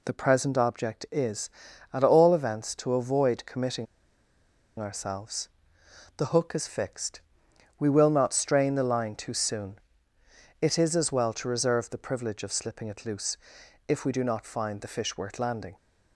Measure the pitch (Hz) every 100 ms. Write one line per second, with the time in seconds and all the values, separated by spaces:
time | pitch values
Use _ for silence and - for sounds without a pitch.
0 | - - - 131 143 131 120 - 117 -
1 | - 151 120 101 - - - - - 131
2 | 127 156 170 175 127 110 - - 131 127
3 | 123 139 135 113 - 127 127 - 113 _
4 | _ _ _ _ _ _ _ - 104 -
5 | 101 95 107 - - _ _ _ _ -
6 | - - 139 165 - 156 - - 98 -
7 | - - _ _ _ _ _ _ 147 143
8 | 151 147 131 - - 143 139 139 127 117
9 | 110 107 - 117 - 110 98 104 _ _
10 | _ _ _ - - _ 156 - 165 170
11 | 151 131 117 110 127 120 123 120 - 123
12 | - 127 117 104 101 - 113 - 110 101
13 | 117 104 - - - - - _ - 143
14 | 139 131 123 110 - 120 107 101 - -
15 | 107 - 98 - 120 113 92 95 _ _
16 | _